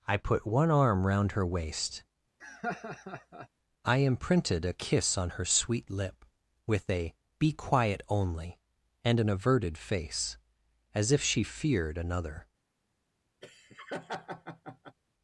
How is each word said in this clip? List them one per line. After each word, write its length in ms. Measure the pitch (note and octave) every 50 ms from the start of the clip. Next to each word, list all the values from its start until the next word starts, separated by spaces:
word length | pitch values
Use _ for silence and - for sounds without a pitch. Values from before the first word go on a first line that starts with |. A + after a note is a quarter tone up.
| _
I 100 | - G2+
put 280 | G2+ - - A2+ - -
one 260 | G#2 G#2 C3+ D#3 E3
arm 340 | D#3 C#3+ C#3 A#2+ G#2 F#2 F#2
round 280 | F#2+ G2 G2+ G#2 G2 -
her 120 | G#2+ F#2+
waist: 580 | F2 F2+ F2 D#2+ D#2 - - - - - - - _ _ _ _ _ _ _ - - - - - A#3+ - - - A3 - - - F#3+ F#3 - _ _ - D#3+ C3+ _ _ _ _ _ _ _ _
I 120 | A2+ B2
imprinted 720 | C3+ C#3 C3+ B2 - - - F3+ F3 - - F#2+ E2 E2
a 80 | F2+ -
kiss 420 | - - - D3+ A#2+ - - -
on 140 | G2 F2+ F2
her 160 | - - F2+
sweet 440 | - - - - - A#2 B2 - -
lip, 360 | G2 G2 G2 F2+ - _ - _ _ _ _ _ _ _ _
with 220 | - G#2+ F#2+ - -
a 260 | G2 F2 E2+ E2 - _ _ _ _ _
Be 140 | D3+ D#3 D3+
quiet 500 | - - - D3+ C3 A#2 G#2+ G2 F#2 - -
only, 500 | G2+ G#2 G2 F2+ E2 D#2+ E2 F2 - _ _ _ _ _ _ _ _ _ -
and 160 | A#2+ A#2+ A#2
an 100 | A2 G#2+
averted 480 | G2+ F#2+ - B2+ C3 B2 A2+ E2+ D#2
face, 600 | - - - A2 F2+ D2+ - - - - - - - _ _ _ _ _ _ _ _ _ _
as 200 | _ G#2+ G#2 A#2
if 100 | C#3+ C#3+
she 220 | - - - - G#2
feared 540 | - - - - D#3 C3 F#2 E2 D#2 E2
another. 500 | E2+ E2+ F2 F2 F2+ E2+ D#2 D#2 - - _ _ _ _ _ _ _ _ _ _ _ _ _ _ _ _ _ _ _ - - - - _ _ - - - - - - - - G#3+ E3+ - - - - _ F3 E3 _ _ D3+ - _ _ D3 _ _ _ _ _ _